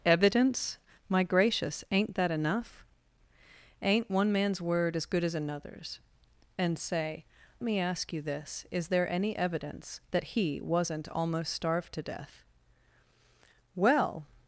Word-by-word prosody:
"Evidence? 200 +9 +5 0.3
My 185 -1 +4
gracious, 185 -3 +3
ain't 200 +2 +2
that 180 -4 +2
enough? 160 +9 -2 1.0
Ain't 215 +3 +3
one 195 +2 +3
man's 200 -1 +1
word 170 -1 0
as 160 -2 -1
good 175 -2 0
as 170 0 0
another's? 150 -2 -7 0.6
And 170 -3 0
say, 160 -2 -3 0.4
me 220 -4 0
ask 180 -1 -2
you 160 -3 -4
this: 145 0 -6
Is 175 -2 -2
there 180 -1 +3
any 200 +5 -1
evidence 160 -5 -4
that 180 - -2
he 175 -11 0
wasn't 165 -2 -1
almost 165 -1 -2
starved 165 +1 -2
to 155 - -6
death! - - -11 1.3
Well! 195 - +3
175 Hz, 135 wpm, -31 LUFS, 160-195 Hz, 1.3 s, Evidence